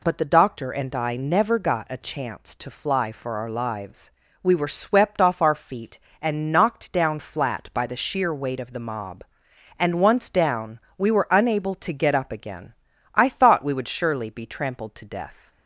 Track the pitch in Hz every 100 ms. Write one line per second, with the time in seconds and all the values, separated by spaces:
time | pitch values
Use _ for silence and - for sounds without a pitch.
0 | 180 160 143 165 202 - 131 - 131 127
1 | 120 123 139 180 208 226 170 117 - 127
2 | - - 123 104 - - - - 147 135
3 | 113 113 120 107 113 113 123 104 101 -
4 | - _ _ _ 180 175 147 - - 202
5 | 208 - 180 180 156 151 - 123 113 -
6 | _ _ 160 151 156 160 226 - - 180
7 | 160 151 - 156 131 98 - 120 120 123
8 | - 190 180 147 135 131 123 120 117 110
9 | 95 90 - _ _ _ - - 175 170
10 | 196 240 - 185 160 117 110 113 _ -
11 | 196 220 - 190 240 208 190 185 - 139
12 | 151 139 131 110 104 90 - _ _ _
13 | _ - 254 - 247 170 143 131 120 -
14 | 165 139 110 113 113 - 143 123 110 -
15 | 104 98 73 - _ _